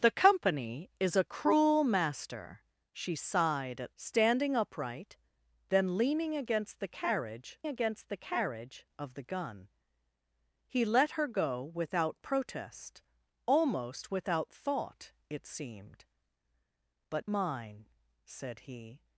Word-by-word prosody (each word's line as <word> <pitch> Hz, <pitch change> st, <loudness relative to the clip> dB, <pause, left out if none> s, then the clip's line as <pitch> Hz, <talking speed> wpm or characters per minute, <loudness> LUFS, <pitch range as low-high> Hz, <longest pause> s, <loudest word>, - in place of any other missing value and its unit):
"The 235 Hz, -, +8 dB
Company 175 Hz, -, +4 dB
is 185 Hz, -2 st, +1 dB
a 190 Hz, -, +6 dB
cruel 305 Hz, -, +5 dB
master," 180 Hz, -, -1 dB, 0.3 s
she 175 Hz, -, -4 dB
sighed 150 Hz, -7 st, 0 dB
at 125 Hz, -, -8 dB
standing 240 Hz, +5 st, +3 dB
upright, 150 Hz, -, -3 dB, 0.5 s
then 190 Hz, -1 st, +4 dB
leaning 305 Hz, +6 st, +1 dB
against 225 Hz, -6 st, -2 dB
the 195 Hz, -4 st, -7 dB
carriage 115 Hz, +2 st, -3 dB
against 230 Hz, -6 st, -2 dB
the 205 Hz, -, -7 dB
carriage 120 Hz, +1 st, -3 dB
of 140 Hz, -3 st, -8 dB
the 140 Hz, -, -9 dB
gun. 120 Hz, -, -7 dB, 1.0 s
He 250 Hz, -2 st, +1 dB
let 255 Hz, +7 st, +5 dB
her 305 Hz, -2 st, 0 dB
go 130 Hz, -, -1 dB
without 165 Hz, +1 st, -2 dB
protest, 270 Hz, -1 st, -5 dB, 0.4 s
almost 255 Hz, -, +2 dB
without 180 Hz, -4 st, -1 dB
thought, 285 Hz, 0 st, -4 dB, 0.2 s
it 150 Hz, -, -8 dB
seemed. 110 Hz, -9 st, -11 dB, 1.1 s
"But 155 Hz, -, -3 dB
mine," 130 Hz, -, -3 dB, 0.3 s
said 120 Hz, -, -10 dB
he. 120 Hz, +1 st, -14 dB
180 Hz, 115 wpm, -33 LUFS, -, 1.1 s, The